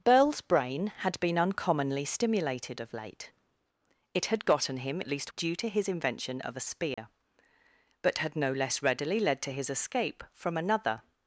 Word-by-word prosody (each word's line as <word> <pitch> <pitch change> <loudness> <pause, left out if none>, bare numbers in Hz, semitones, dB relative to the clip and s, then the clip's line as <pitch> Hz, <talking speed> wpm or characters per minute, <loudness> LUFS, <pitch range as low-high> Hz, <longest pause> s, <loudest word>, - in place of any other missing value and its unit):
Burl's 270 +5 +7
brain 150 +2 +2
had 190 -4 -3
been 170 -1 +1
uncommonly 150 -6 +1
stimulated 145 - 0
of 115 0 -10
late. 110 -2 -10 0.8
It 180 - +1
had 225 0 0
gotten 135 -3 +3
him 135 +8 -4
at - - -6
least 140 -1 -4
due 165 0 -1
to 230 - -2
his 205 -2 0
invention 130 -6 -2
of - - -7
a - - -6
spear - - -3 0.9
but - - +3
had 155 0 -2
no 140 -4 +1
less 135 0 0
readily 145 - +2
led 145 -11 +2
to 140 - -3
his 135 0 -3
escape 220 - -1
from 175 -2 -4
another. 175 - +1
155 Hz, 170 wpm, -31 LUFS, 135-195 Hz, 0.9 s, Burl's